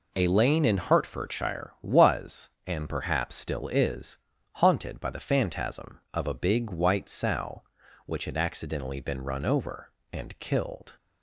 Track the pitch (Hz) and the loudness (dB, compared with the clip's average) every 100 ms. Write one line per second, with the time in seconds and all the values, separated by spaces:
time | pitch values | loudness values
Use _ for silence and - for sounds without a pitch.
0 | _ 95 90 95 127 160 156 98 - 170 | _ 0 4 4 4 4 4 2 4 2
1 | - 67 50 - 55 - - _ 98 135 | 2 -8 -6 -4 -4 -4 -10 _ 2 6
2 | 135 60 50 - - _ - 80 76 69 | 6 6 -6 -10 -12 _ -4 -4 -2 -4
3 | 90 73 60 - - 64 67 139 98 62 | 0 -2 0 -2 -2 -4 0 0 0 0
4 | - - _ _ _ - 185 151 - - | -4 -4 _ _ _ 4 4 4 -4 -4
5 | - - - 139 101 - 55 - - - | -6 -6 0 2 2 -2 -4 -6 -10 -18
6 | _ 82 73 65 90 117 113 85 87 101 | _ -4 -2 0 2 2 0 2 2 2
7 | - - 113 69 50 - _ _ - - | 0 0 0 0 -4 -10 _ _ -20 -20
8 | - 78 - 71 85 - 76 76 65 69 | -6 -4 -2 -2 -2 -2 -4 -4 -4 -6
9 | 67 67 67 67 80 139 87 - - _ | -4 -4 -4 -2 0 0 -2 -10 -14 _
10 | _ - 60 - - 131 - - - - | _ -10 -10 -12 -2 -2 -2 -8 -16 -20
11 | _ _ | _ _